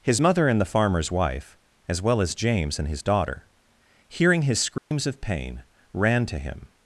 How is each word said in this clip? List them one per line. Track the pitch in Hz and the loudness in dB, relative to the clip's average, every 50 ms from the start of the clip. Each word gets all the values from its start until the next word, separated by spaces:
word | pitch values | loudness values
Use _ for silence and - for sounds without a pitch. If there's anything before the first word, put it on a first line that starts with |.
| _ | _
His | 135 120 110 | 0 2 4
mother | 151 180 185 180 160 | 4 4 4 4 2
and | 135 117 107 | 4 4 2
the | 95 - | 0 2
farmer's | - 113 107 101 92 82 78 - | 2 2 2 4 2 0 -2 -2
wife, | 90 90 90 71 65 67 - - - _ _ _ _ _ _ - | -2 0 0 0 -2 -6 -10 -14 -20 _ _ _ _ _ _ -4
as | 87 85 | -4 -2
well | 92 113 123 110 | 0 0 2 2
as | 95 82 | 0 -2
James | - - 110 117 117 98 78 73 - - | -2 -2 0 0 0 0 -2 -2 -4 -4
and | 76 | -4
his | 73 76 73 | -4 -6 -4
daughter, | - 98 101 101 80 69 69 - - _ _ _ _ _ _ _ _ _ _ _ _ _ | 0 0 0 2 0 -2 -6 -10 -14 _ _ _ _ _ _ _ _ _ _ _ _ _
hearing | - - 170 175 175 170 | -2 2 2 4 4 4
his | 147 135 117 - | 2 2 2 0
screams | - - - - _ _ 151 147 - | -2 -4 -6 -10 _ _ -4 -4 -4
of | 143 131 - | -4 -6 -6
pain, | - - 95 73 64 64 62 62 - _ _ _ _ _ | -6 -4 -4 -4 -4 -8 -10 -12 -14 _ _ _ _ _
ran | - 87 101 110 120 123 120 | -4 0 2 2 4 2 0
to | - - | -2 -4
him. | 73 71 67 - - - - _ _ _ | -6 -6 -8 -10 -10 -16 -20 _ _ _